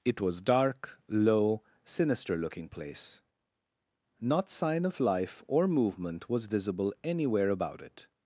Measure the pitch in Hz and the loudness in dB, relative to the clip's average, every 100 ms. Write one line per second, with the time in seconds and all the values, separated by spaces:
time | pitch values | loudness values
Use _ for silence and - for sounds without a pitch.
0 | 123 113 95 87 98 123 135 127 - - | 0 0 -2 0 2 4 2 -2 -14 -16
1 | - 107 107 107 107 110 _ _ - - | -4 2 4 6 4 0 _ _ -10 -2
2 | 156 123 - 85 80 - 80 - 73 69 | 0 0 -2 -2 -4 -6 -12 -12 -10 -10
3 | - - _ _ _ _ _ _ _ _ | -12 -16 _ _ _ _ _ _ _ _
4 | _ _ 117 156 196 - 160 165 185 - | _ _ 0 0 -2 -4 -2 0 -2 0
5 | 120 92 92 - - 147 185 156 107 92 | 0 2 -2 -6 0 2 4 4 2 0
6 | 90 85 - 120 107 107 98 92 98 - | -8 -8 -2 -4 0 -2 0 0 -2 -2
7 | 160 175 143 107 98 98 82 71 67 - | -4 -2 0 2 2 0 -2 -6 -16 -20
8 | - _ | -20 _